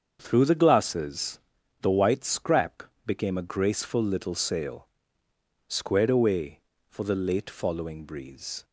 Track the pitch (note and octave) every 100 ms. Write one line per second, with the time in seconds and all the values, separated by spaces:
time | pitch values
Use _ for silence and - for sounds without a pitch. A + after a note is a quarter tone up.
0 | _ _ - A#2 C3+ E3 E3 A#2+ - F2
1 | D2 C#2 - - _ _ _ _ G2 F#2+
2 | G2 B2+ - - - D3+ E2 - - _
3 | - G2 G2+ F#2 F2 G2 G2 G#2+ - A#2+
4 | G#2+ F#2 F#2+ F2 - F2 C#2+ A#1+ _ _
5 | _ _ _ _ _ _ _ - - F#2+
6 | A2+ B2+ A2+ F#2 D2 - _ _ _ -
7 | G2+ G2 F#2 F#2 - - F#2+ E2 E2 D#2+
8 | D2+ D2+ C2 C2+ - - _